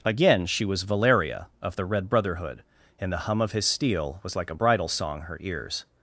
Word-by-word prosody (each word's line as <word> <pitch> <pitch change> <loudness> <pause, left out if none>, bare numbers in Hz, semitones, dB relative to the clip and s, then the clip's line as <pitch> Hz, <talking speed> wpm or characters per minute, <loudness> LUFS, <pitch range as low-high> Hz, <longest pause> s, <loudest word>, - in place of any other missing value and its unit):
Again 105 -4 +5
she 100 +5 +1
was 95 -2 -1
Valeria 105 +5 +3
of - - -5
the 95 - -3
Red 95 -1 -2
Brotherhood, 95 -7 -1 0.4
and 95 -2 -4
the - - -2
hum 105 +7 -1
of 110 - 0
his 105 -2 -1
steel 90 - +1
was 90 -1 -7
like - - -4
a - - -8
bridal - - +3
song 75 0 -3
her 80 0 -11
ears. 90 -5 -5
95 Hz, 210 wpm, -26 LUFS, 90-105 Hz, 0.4 s, Again